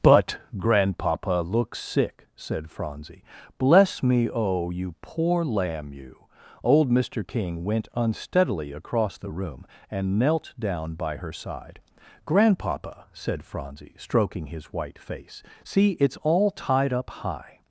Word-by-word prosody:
"But - - +7 0.2
Grandpapa 95 -4 +2
looks 115 +6 -1
sick," - - -2
said 80 0 -6
Phronsie. 75 +6 -9 0.4
"Bless 175 +9 +7
me 125 -2 +4
oh, 95 -6 0
you 90 -1 -5
poor 170 +1 0
lamb, 85 - -2
you!" 65 -2 -16 0.4
Old 150 -2 +6
Mister 120 -3 +1
King 90 -4 -4
went 110 +3 -1
unsteadily 110 - 0
across 105 +8 -2
the - - -8
room, 85 -5 -7 0.3
and 95 0 -1
knelt 150 +7 +1
down 85 -8 -4
by 80 -3 -4
her 80 -1 -8
side. - - -10 0.4
"Grandpapa," 200 +3 +2
said - - -5
Phronsie, 70 0 -10
stroking 75 - -1
his 80 +1 -11
white - - -6
face, - - -11 0.2
"see, 195 -2 +3
it's 140 -1 +3
all 175 +7 +4
tied 135 -8 +1
up 125 +1 -3
high." - - -8
105 Hz, 135 wpm, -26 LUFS, 85-130 Hz, 0.4 s, But